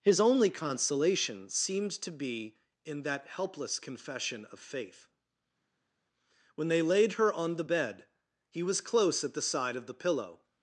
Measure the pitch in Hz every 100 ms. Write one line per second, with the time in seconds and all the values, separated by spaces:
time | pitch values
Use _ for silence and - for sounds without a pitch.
0 | 202 180 220 262 202 - 151 127 - 143
1 | 165 190 - 101 95 - - 190 202 -
2 | - 151 135 117 110 _ _ _ - 147
3 | 143 139 - - 185 156 123 - - 127
4 | - 127 - 117 107 104 - 135 104 -
5 | _ _ _ _ _ _ _ _ _ _
6 | _ _ _ _ _ - 160 165 165 196
7 | 214 208 214 165 165 165 156 170 123 95
8 | - _ _ _ _ 165 175 190 - 233
9 | 185 - 139 151 - 151 127 123 120 120
10 | 180 147 95 82 _ _